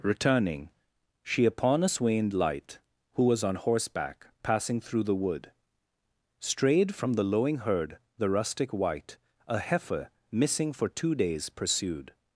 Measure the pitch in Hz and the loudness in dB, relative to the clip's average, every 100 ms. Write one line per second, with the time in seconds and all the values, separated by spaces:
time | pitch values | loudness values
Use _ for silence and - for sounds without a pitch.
0 | 101 104 139 131 95 73 78 _ _ _ | 0 2 2 4 2 -4 -10 _ _ _
1 | _ _ - - 113 - 123 147 185 - | _ _ -6 2 2 4 2 2 2 0
2 | 117 110 107 95 82 71 - - _ _ | 0 2 0 2 0 -2 -10 -20 _ _
3 | _ - 123 117 104 92 - 117 - - | _ 2 4 4 0 0 0 0 0 -4
4 | 69 - - _ - 110 - 120 - 117 | -6 -8 -20 _ 0 0 0 -4 -2 -2
5 | 104 95 95 76 - _ _ _ _ _ | 0 0 0 -4 -10 _ _ _ _ _
6 | _ _ _ _ - - 135 160 196 196 | _ _ _ _ -8 0 4 4 2 -2
7 | 123 110 98 107 135 151 113 92 78 - | -2 0 2 2 0 -2 0 0 -2 -8
8 | _ - 104 98 110 - 131 101 92 76 | _ -4 0 0 -2 -4 -4 0 -2 -2
9 | - - _ _ - 110 - 170 - 82 | -10 -20 _ _ -6 -6 -2 -4 -2 -6
10 | 65 _ _ 110 147 - 156 135 104 - | -6 _ _ 0 0 0 -4 -2 -4 -2
11 | 165 143 90 78 - - 95 - 95 78 | -2 0 0 0 -6 -6 -4 -2 -2 -6
12 | 65 _ _ | -10 _ _